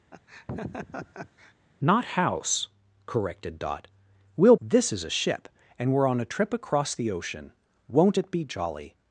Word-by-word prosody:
"Not - - +4
house," 100 - 0 0.4
corrected 80 - -5
Dot; - - -7 0.5
"we'll 235 +6 +10
this 240 +2 +3
is 100 -6 -4
a 80 - -9
ship, - - -1 0.3
and 130 +2 0
we're 135 0 +4
on 125 -2 +1
a 115 - -3
trip 205 - -2
across 145 -11 -1
the 115 -3 -3
ocean. 85 - -7 0.4
Won't 185 - +5
it 190 - -1
be 170 -2 -3
jolly?" 85 - -7
135 Hz, 140 wpm, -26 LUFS, -, 0.5 s, we'll